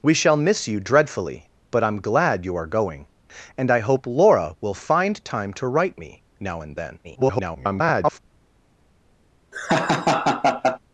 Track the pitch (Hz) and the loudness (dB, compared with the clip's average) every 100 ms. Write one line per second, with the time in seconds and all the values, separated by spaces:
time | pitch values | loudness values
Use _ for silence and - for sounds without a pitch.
0 | 147 160 170 151 160 214 - 104 95 139 | 2 4 4 4 2 0 -2 -6 2 4
1 | 151 - 85 64 _ _ _ 117 107 104 | 4 -4 -6 -10 _ _ _ 0 0 -2
2 | 104 127 170 104 90 87 80 110 101 71 | 0 2 2 -2 -4 -6 -2 -2 -2 -4
3 | 71 _ _ - - - 131 120 107 135 | -16 _ _ -20 -16 -4 2 2 2 0
4 | 127 123 208 123 80 87 107 95 - 160 | 0 4 6 6 2 -6 -6 -6 0 2
5 | 196 208 - 117 101 98 127 143 185 - | 2 -4 -6 -6 -6 -6 -2 0 -2 -6
6 | 78 - _ _ 98 85 78 73 78 57 | -18 -18 _ _ -8 -8 -10 -10 -10 -12
7 | 85 131 131 110 90 78 101 98 160 123 | -20 -2 0 0 -6 -4 -4 -2 0 0
8 | - - _ _ _ _ _ _ _ _ | -2 -4 _ _ _ _ _ _ _ _
9 | _ _ _ _ _ - - - - - | _ _ _ _ _ -14 -2 -2 0 0
10 | - 214 - - - - 330 320 _ | 0 0 0 2 0 2 -2 -4 _